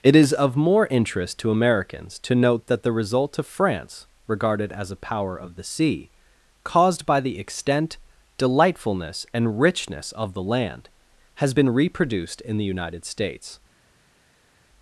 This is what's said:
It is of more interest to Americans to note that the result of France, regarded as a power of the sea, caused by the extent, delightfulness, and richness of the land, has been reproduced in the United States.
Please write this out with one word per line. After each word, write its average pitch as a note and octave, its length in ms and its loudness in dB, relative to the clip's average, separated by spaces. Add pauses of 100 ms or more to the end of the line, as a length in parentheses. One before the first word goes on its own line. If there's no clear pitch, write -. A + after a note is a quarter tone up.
It C3+ 120 8
is D3 180 6
of C3+ 220 0
more F3+ 320 4
interest G#2+ 520 -2
to A2+ 120 0
Americans G#2+ 680 0
to - 140 -2
note B2 320 4
that A#2+ 160 -2
the A#2+ 100 2
result A2+ 460 -2
of - 80 -4
France, - 640 -4 (180)
regarded G#2 460 -2
as F#2+ 180 -8
a G2 60 -8
power G2+ 420 -6
of F2 180 -16
the E2+ 80 -14
sea, D3 460 -2 (540)
caused F3 420 2
by C#3+ 140 2
the C3 180 -4
extent, C#3+ 600 -2 (420)
delightfulness, B2+ 920 0
and A#2 280 0
richness C#3 540 0
of G#2+ 200 -6
the G2 80 -6
land, F#2+ 480 -4 (460)
has C#3 180 0
been C3+ 180 4
reproduced A#2+ 720 -2
in A2 160 -4
the G#2 80 -2
United F2 400 -6
States. - 540 -8 (1200)